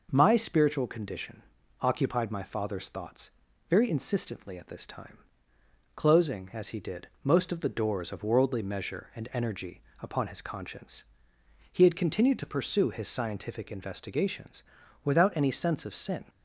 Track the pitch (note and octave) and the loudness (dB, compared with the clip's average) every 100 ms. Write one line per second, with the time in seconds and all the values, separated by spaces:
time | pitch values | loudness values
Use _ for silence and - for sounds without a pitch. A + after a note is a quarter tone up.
0 | - C3+ E3 A#3 - D#3+ D3+ D3 B2 A2 | 0 4 6 6 4 4 4 2 -4 -4
1 | G2 F2+ - - - _ _ _ B2+ - | -6 -8 -10 -14 -20 _ _ _ 0 2
2 | C3 B2 A2 G#2 F#2 G#2+ G2+ G2 - F#2+ | 0 0 -2 -4 -6 -4 -4 -4 -6 -10
3 | F2 - - _ _ _ _ F#3 A#3+ D3 | -10 -14 -18 _ _ _ _ 2 4 0
4 | - G3+ - - - F2+ - F#2 - - | 0 -2 -2 -8 -10 -12 -12 -10 -10 -12
5 | - - _ _ _ _ _ _ _ - | -16 -20 _ _ _ _ _ _ _ 0
6 | D3+ E3 E3 G2+ F#2 A2+ G#2 A2 F#2+ F2+ | 6 6 4 -4 -8 -10 -8 -8 -6 -10
7 | - _ C3+ E3+ - E3+ C#3+ A2 G#2+ G2 | -12 _ 4 4 4 -2 -2 0 0 -2
8 | F2 F#2 G#2+ A#2+ C3 B2 G2 G2+ - F#2 | -4 -6 2 2 4 0 -2 -4 -6 -10
9 | - A#2 A2+ B2 A#2 G2 F2+ F2 - - | -12 -12 -6 -2 -2 -4 -10 -12 -20 -16
10 | A2+ - A2 - - G2 F#2 - - - | -6 -4 -4 -8 -10 -10 -12 -14 -16 -18
11 | _ _ _ _ _ _ - - F3+ - | _ _ _ _ _ _ -10 6 6 6
12 | F3 - B3+ B3+ - C#3+ - G#3 C#3+ G#2 | 0 4 4 2 -2 -4 0 2 2 0
13 | G#2 - A2+ G#2 - A2 G2+ G2 F#2+ - | -4 -2 -2 -4 -6 -8 -8 -8 -6 -8
14 | - F#2+ G3 - - - - - - _ | -4 0 0 -2 -12 -16 -18 -20 -20 _
15 | C#3+ C#3+ G3 E3 C#3 - E3+ D#3+ G2+ - | 2 4 4 4 2 2 0 0 -2 -4
16 | - F3+ - _ | -4 -6 -8 _